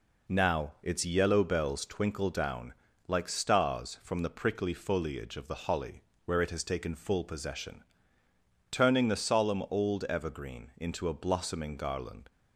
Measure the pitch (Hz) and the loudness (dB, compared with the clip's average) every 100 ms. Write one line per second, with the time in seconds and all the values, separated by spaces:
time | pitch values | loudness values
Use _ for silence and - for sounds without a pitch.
0 | _ _ - 95 92 80 76 - - 87 | _ _ -2 4 4 4 -2 -6 -4 -2
1 | 87 87 98 104 87 85 73 71 - - | 2 4 6 6 4 2 0 -2 -8 -2
2 | 104 - 98 82 73 62 60 - _ _ | -2 0 -2 0 -2 -4 -12 -18 _ _
3 | - 90 87 - - 104 78 62 62 - | -2 -2 -2 -4 4 4 4 -2 -8 -14
4 | - 90 82 - 92 - 92 85 - 95 | -6 -4 -2 -2 -2 0 -4 -4 0 0
5 | 80 65 57 76 65 76 - 82 64 - | 0 -6 -10 -12 -10 -8 -2 -2 -2 -12
6 | _ _ - 87 87 82 - 90 90 80 | _ _ -2 0 0 -2 -4 -2 -2 -6
7 | - 95 80 80 76 69 - - _ _ | -2 -2 -2 -6 -8 -8 -10 -14 _ _
8 | _ _ _ _ _ _ _ - 127 131 | _ _ _ _ _ _ _ 4 6 6
9 | 120 98 - 113 107 98 - 101 104 101 | 4 2 4 4 4 0 0 0 2 0
10 | 80 85 76 69 69 62 58 - 85 - | 0 -2 -2 -8 -10 -10 -14 -6 -6 -2
11 | 87 76 90 92 - 85 76 71 76 67 | -4 -2 0 0 0 -6 -6 -6 -6 -6
12 | 60 52 - _ _ | -8 -14 -20 _ _